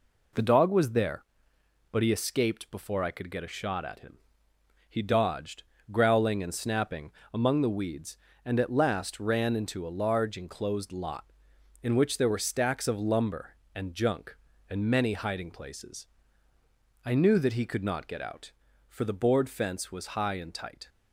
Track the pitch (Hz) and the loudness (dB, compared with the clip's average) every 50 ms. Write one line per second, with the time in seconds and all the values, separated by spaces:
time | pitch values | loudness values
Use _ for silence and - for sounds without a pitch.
0 | _ _ _ _ _ _ _ - 110 104 117 131 160 185 202 190 156 120 113 120 | _ _ _ _ _ _ _ -2 4 6 8 8 6 6 4 2 2 4 2 0
1 | 104 82 73 - _ _ _ _ _ _ _ _ _ _ _ _ _ _ - 113 | 0 0 -4 -8 _ _ _ _ _ _ _ _ _ _ _ _ _ _ 0 2
2 | 113 113 107 - - - - 135 120 113 110 - - _ - 98 - - 104 95 | 2 4 2 0 -2 -2 0 2 2 2 0 -4 -10 _ -12 -12 -6 -4 -2 -2
3 | 92 87 - - 92 87 90 90 82 85 - - - 101 95 90 78 62 52 - | -2 -2 -4 -8 -10 -8 -8 -8 -8 -8 -10 -6 -6 -4 -4 -4 -6 -8 -12 -12
4 | - 65 - - _ _ _ _ _ _ _ _ _ _ _ _ _ _ - 117 | -18 -20 -20 -20 _ _ _ _ _ _ _ _ _ _ _ _ _ _ -6 -6
5 | 107 98 - 110 110 92 76 69 76 - - - _ _ _ _ _ - 101 113 | 0 2 4 4 4 2 0 -4 -10 -12 -16 -16 _ _ _ _ _ -2 2 4
6 | 117 113 113 110 110 110 107 101 92 85 85 - - 113 110 110 107 - 87 80 | 6 6 6 6 4 4 2 0 -2 -4 -6 -6 -4 -2 0 -2 -2 -2 -6 -10
7 | 73 76 _ - - - - 113 117 127 143 151 143 117 104 101 98 90 76 71 | -10 -14 _ -20 -18 -8 -2 0 2 2 4 4 2 0 0 -2 -4 -4 -6 -10
8 | 80 - - _ _ _ _ _ _ 123 120 120 123 - 120 135 156 143 107 92 | -12 -16 -18 _ _ _ _ _ _ 0 0 0 0 2 2 2 2 2 2 -2
9 | 92 - - - 104 107 113 113 117 117 117 110 107 101 - 98 85 82 87 92 | -4 -6 -10 -4 0 0 2 2 2 2 0 0 -2 -4 -6 -8 -8 -6 -4 -2
10 | 104 110 113 113 113 107 104 92 90 85 - - 107 101 101 101 98 - 92 92 | 0 2 2 2 0 -2 -4 -10 -12 -12 -8 -4 -2 -2 -2 -2 -4 -6 -8 -6
11 | 87 80 76 - - _ _ _ _ _ - _ - _ _ - - 120 117 123 | -6 -6 -8 -8 -12 _ _ _ _ _ -20 _ -20 _ _ -8 -2 0 4 4
12 | 147 143 - - 131 117 107 101 - - - 131 123 123 135 - - 131 113 101 | 4 2 2 0 2 0 2 0 -2 -4 0 0 0 0 0 -2 -2 -2 -2 0
13 | 104 107 110 113 117 107 90 76 - - _ _ _ _ _ 98 95 92 85 92 | 0 2 2 2 2 0 -2 -8 -12 -16 _ _ _ _ _ -8 -8 -8 -4 0
14 | 113 113 95 - - - - _ - _ _ _ _ _ 98 98 104 110 127 127 | 0 0 0 -2 -10 -18 -20 _ -20 _ _ _ _ _ -4 -2 0 2 2 2
15 | 127 113 101 - - 107 98 92 90 82 - - 73 69 71 - - - - - | 2 0 -2 -2 -4 -4 -4 -4 -8 -12 -12 -14 -14 -12 -12 -14 -16 -14 -16 -16
16 | - _ _ _ _ _ _ _ _ _ _ _ _ _ _ _ _ _ _ _ | -18 _ _ _ _ _ _ _ _ _ _ _ _ _ _ _ _ _ _ _
17 | _ 123 123 131 170 202 220 190 139 127 113 120 117 - - 110 95 101 87 78 | _ 0 2 6 6 6 6 6 4 2 2 0 -2 -2 -2 -2 -2 -2 -4 -4
18 | - - 87 76 65 52 - - - - _ _ _ _ _ _ _ _ - - | -6 -10 -10 -8 -8 -10 -10 -14 -18 -20 _ _ _ _ _ _ _ _ -6 -4
19 | 120 107 101 92 120 120 127 135 135 131 - - 117 95 92 92 - - 92 90 | -4 -4 -2 2 4 4 4 4 2 0 -2 -4 -4 -4 -2 -6 -8 -10 -10 -12
20 | - - - 107 104 101 98 92 85 82 - - - - - - - - _ _ | -10 -6 -4 -2 -2 -2 -2 -4 -8 -10 -12 -12 -14 -14 -16 -18 -20 -20 _ _
21 | _ _ | _ _